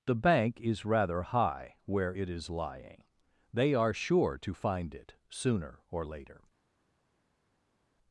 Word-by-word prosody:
The 130 - +3
bank 120 -3 +4
is 115 -4 -2
rather 105 -5 +2
high 90 - 0
where 95 -2 -1
it 95 -1 -4
is 85 0 -7
lying. 85 0 -8 0.5
They 140 +4 +3
are 115 -4 +3
sure 180 0 +3
to 100 - -7
find 85 -1 -3
it, - - -17
sooner 110 - -2
or 85 -1 -4
later. 75 -3 -13
100 Hz, 135 wpm, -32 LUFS, 85-115 Hz, 0.5 s, bank